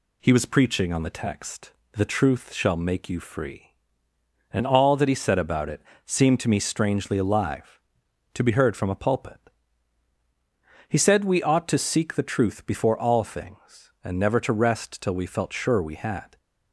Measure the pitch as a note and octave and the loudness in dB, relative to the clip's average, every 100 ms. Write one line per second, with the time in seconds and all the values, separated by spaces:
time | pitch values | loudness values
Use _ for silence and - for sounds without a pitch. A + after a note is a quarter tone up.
0 | _ _ - B2 - D3+ B2+ - F2+ E2+ | _ _ 4 4 4 2 2 0 -2 -2
1 | D#2+ - - D2+ - - - _ _ G#2+ | -6 -6 -8 -8 -14 -16 -20 _ _ -4
2 | G#2 - C3+ B2+ - - G2+ E2+ F2 F#2 | -4 2 2 2 -4 -2 -2 0 -2 -4
3 | - F2 - - C#2+ - _ _ _ _ | -4 -8 -8 -10 -10 -12 _ _ _ _
4 | _ _ _ _ _ G#2 B2 C3 C#3 C#3+ | _ _ _ _ _ -6 2 4 4 4
5 | C#3 C3+ - F#2 D#2+ D#2+ D2+ D2+ _ _ | 2 0 0 0 0 -4 -4 -10 _ _
6 | - - C3+ B2+ A#2+ G#2 - - G#2 G2+ | -10 2 4 4 2 0 0 -2 -2 -2
7 | - G2 F#2+ G#2 E2+ C2+ - _ _ _ | -2 -2 0 0 -2 -8 -14 _ _ _
8 | _ _ _ - B2 A#2 B2+ - G2 F#2+ | _ _ _ -2 0 4 2 2 -4 -2
9 | - C3+ - - _ _ _ _ _ _ | -2 -4 -6 -20 _ _ _ _ _ _
10 | _ _ _ _ _ _ _ - _ D3+ | _ _ _ _ _ _ _ -20 _ 2
11 | - G3+ G3+ F3+ - D#3+ - D3 - F3 | 4 4 2 0 2 0 0 -2 0 -2
12 | D#3+ - B2 - A2 - - - A2+ A2 | 0 -4 -4 0 0 -2 -8 -2 0 0
13 | A#2+ A#2+ G#2 - G2+ F#2+ _ - _ _ | 2 0 0 -10 -12 -18 _ -20 _ _
14 | - F#2 G2+ A#2 - G#2+ A#2 A2+ - - | -8 0 2 2 0 0 2 0 -8 -8
15 | - F2+ F2+ - F#2+ - - A2 D#2 D#2 | -4 -4 -4 -4 -6 -4 0 0 0 -8
16 | A2+ F2+ - _ _ _ _ | -8 -8 -10 _ _ _ _